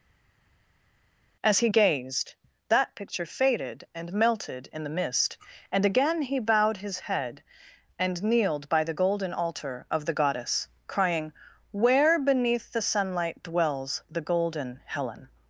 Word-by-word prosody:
As 210 -1 +5
he 235 - +4
gazed, 155 - +3 0.4
that - - +3
picture 185 -3 -5
faded 260 +5 0
and 170 +2 -8
melted 210 - 0
in 155 0 -7
the 150 +2 -6
mist, 155 -9 +1 0.3
and 195 0 +1
again 280 +11 +3
he 270 -1 -1
bowed 215 -2 +3
his 195 -1 -5
head, 140 - -4 0.6
and 185 0 -1
kneeled 195 -11 +1
by 155 0 +3
the 165 - -3
golden 190 +1 0
altar 150 -7 -4
of 150 -1 -1
the 165 - 0
Goddess, 140 - 0 0.2
crying: 165 -5 0 0.4
"Where 265 +10 +5
beneath 245 -4 +1
the 230 - 0
sunlight 185 -6 -1
dwells 155 -6 -1
the 170 +1 -4
golden 155 -6 -2
Helen?" - - -6
185 Hz, 135 wpm, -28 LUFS, 155-220 Hz, 0.6 s, As